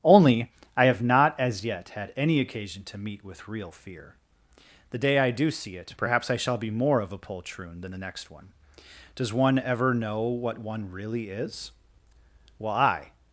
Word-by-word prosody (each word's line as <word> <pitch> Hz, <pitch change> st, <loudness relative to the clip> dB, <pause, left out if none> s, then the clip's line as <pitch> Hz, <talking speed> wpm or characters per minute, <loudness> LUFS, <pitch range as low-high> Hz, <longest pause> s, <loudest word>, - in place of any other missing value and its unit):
Only, 135 Hz, -, +8 dB, 0.2 s
I 125 Hz, -, +7 dB
have 130 Hz, -2 st, +4 dB
not 135 Hz, +5 st, +6 dB
as 125 Hz, -6 st, -1 dB
yet 95 Hz, -6 st, -6 dB
had 100 Hz, -1 st, -9 dB
any 150 Hz, +2 st, +3 dB
occasion 105 Hz, -7 st, -6 dB
to 100 Hz, -, -12 dB
meet 100 Hz, 0 st, -10 dB
with 95 Hz, -2 st, -17 dB
real 105 Hz, -1 st, -9 dB
fear. -, -, -19 dB, 0.7 s
The -, -, -7 dB
day 140 Hz, 0 st, +3 dB
I 130 Hz, -2 st, +4 dB
do 150 Hz, +6 st, 0 dB
see 110 Hz, -, -9 dB
it, 85 Hz, -, -15 dB
perhaps 120 Hz, +1 st, 0 dB
I 125 Hz, -, +2 dB
shall 125 Hz, +1 st, -1 dB
be 115 Hz, -2 st, -6 dB
more 130 Hz, +3 st, +2 dB
of 100 Hz, -, -8 dB
a 100 Hz, -, -11 dB
poltroon 90 Hz, -2 st, -12 dB
than 95 Hz, 0 st, -11 dB
the 95 Hz, -, -12 dB
next 95 Hz, -1 st, -10 dB
one. -, -, -21 dB, 0.7 s
Does 125 Hz, -4 st, -4 dB
one 130 Hz, +2 st, +4 dB
ever 130 Hz, 0 st, +1 dB
know 110 Hz, -2 st, -2 dB
what 120 Hz, -1 st, -3 dB
one 110 Hz, -4 st, -9 dB
really 110 Hz, +2 st, -7 dB
is?" 60 Hz, -9 st, -8 dB, 0.9 s
"Well, -, -, -4 dB
I -, -, +2 dB
115 Hz, 190 wpm, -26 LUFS, 100-130 Hz, 0.9 s, Only